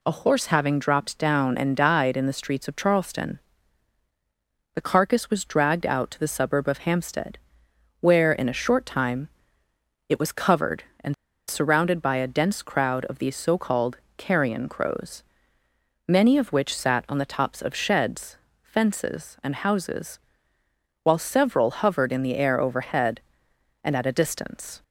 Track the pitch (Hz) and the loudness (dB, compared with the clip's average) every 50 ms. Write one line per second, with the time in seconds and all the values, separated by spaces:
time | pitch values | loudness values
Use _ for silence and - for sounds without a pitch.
0 | _ 160 160 - - 226 277 254 - - 170 151 143 147 147 143 - - 143 143 | _ -2 -4 0 2 2 2 2 2 2 2 2 4 2 0 0 2 2 0 0
1 | - - - - 160 151 151 143 135 131 123 - 135 139 135 135 143 151 170 160 | 0 -4 -6 -2 0 2 2 2 2 0 0 0 0 0 2 4 4 4 4 4
2 | 135 131 127 135 131 135 135 - - - 139 135 - - 139 - - 196 202 196 | 2 2 0 0 -2 -2 -4 -4 -4 -4 -4 -4 -4 -8 -10 -2 0 2 2 2
3 | 175 - - - - - - - _ _ _ _ _ _ _ _ _ _ _ _ | 0 -4 -8 -6 -6 -6 -8 -12 _ _ _ _ _ _ _ _ _ _ _ _
4 | _ _ _ _ _ _ _ _ _ _ _ _ _ _ _ - - - - 185 | _ _ _ _ _ _ _ _ _ _ _ _ _ _ _ -8 -4 2 4 4
5 | 196 - 240 233 - - 220 190 - _ - 156 147 147 160 175 - - 135 131 | 4 4 2 0 0 -2 -4 -4 -4 _ 0 2 2 2 2 0 0 -2 0 -2
6 | 123 - - - 151 151 - - 131 135 - 143 139 139 143 - - 170 170 175 | -2 -4 -4 -6 -6 -4 -2 -2 -2 0 0 -2 0 -2 -4 -2 -2 -2 -2 0
7 | 165 - - - - - - - _ _ _ _ _ _ _ _ _ _ _ _ | -2 -4 -8 -8 -8 -8 -12 -18 _ _ _ _ _ _ _ _ _ _ _ _
8 | - 175 175 170 165 156 151 - 131 120 - - - - 240 262 - - - 135 | 4 6 6 6 6 4 2 2 0 -2 -2 -2 0 2 2 2 0 -2 -2 -2
9 | 127 123 123 127 143 - _ _ _ _ _ _ _ _ _ _ _ _ _ _ | 0 0 -2 -4 -6 -10 _ _ _ _ _ _ _ _ _ _ _ _ _ _
10 | _ _ 147 - 156 - - - - - 180 151 - - 80 - - _ _ _ | _ _ -2 -2 -2 -6 -4 0 4 4 4 4 4 -4 -4 -8 -10 _ _ _
11 | - - 143 _ _ _ _ _ _ - - - 151 147 151 156 170 175 180 165 | -8 -8 -8 _ _ _ _ _ _ -12 -4 -2 2 4 4 4 4 2 -2 -2
12 | - 135 135 131 131 127 127 147 151 196 202 - - - - 143 135 131 127 131 | -2 -2 -2 -2 -4 -2 0 0 0 0 0 -4 -10 -4 -2 0 0 0 0 -2
13 | - - 139 - - 135 135 - - 165 170 185 - - 127 123 120 127 127 - | -4 -8 -6 -6 -6 -6 -6 -4 0 0 0 0 0 -2 0 0 0 -2 -4 -10
14 | _ _ _ - - - 190 160 139 120 110 - 127 156 - - - - - - | _ _ _ -18 -4 0 0 2 2 0 -2 -4 -8 -8 -4 -4 -4 -2 -2 -6
15 | - - - - _ _ _ _ _ _ _ _ _ _ _ _ _ _ _ _ | -8 -12 -16 -20 _ _ _ _ _ _ _ _ _ _ _ _ _ _ _ _
16 | _ - 175 190 208 240 269 294 240 - - 139 139 - - - - 131 123 120 | _ 2 4 6 6 6 4 4 2 2 0 0 0 0 -6 -2 0 0 0 0
17 | - - 143 143 139 - - - 139 - - - - 127 - - - - 208 165 | -2 -4 -4 -4 -4 -4 -2 -2 -2 -2 -2 -6 -8 -6 -6 -4 -2 0 2 2
18 | 120 - - - - - - _ _ _ _ _ _ _ _ 220 226 214 202 - | 2 0 -4 -8 -14 -16 -20 _ _ _ _ _ _ _ _ 2 2 2 0 -2
19 | - - - - - - - _ - 139 143 - - 202 208 196 - - - - | -6 -6 -6 -8 -12 -16 -20 _ -6 -6 -6 -2 -2 0 0 0 -2 -6 -8 -8
20 | 165 - - _ _ _ _ _ _ _ _ _ _ _ _ _ _ _ _ _ | -8 -12 -16 _ _ _ _ _ _ _ _ _ _ _ _ _ _ _ _ _
21 | _ 160 160 165 - - - 262 285 247 - 139 117 110 - - - 208 175 - | _ 2 2 2 -2 -2 0 2 2 2 2 2 2 2 0 0 0 0 2 2
22 | 131 127 131 131 131 127 123 - 143 135 127 127 - 131 120 127 - - - 139 | 0 0 0 -2 -2 -2 -2 0 0 0 2 0 0 -2 -2 -4 -6 -2 -2 0
23 | 123 117 113 - _ _ _ _ _ _ _ _ _ _ _ _ - 156 143 127 | 0 0 -2 -4 _ _ _ _ _ _ _ _ _ _ _ _ -4 -2 -2 0
24 | 123 131 127 - 160 - - - - - - - - - - - _ _ | -2 -2 0 0 0 0 -2 -8 -10 -12 -12 -14 -16 -16 -16 -18 _ _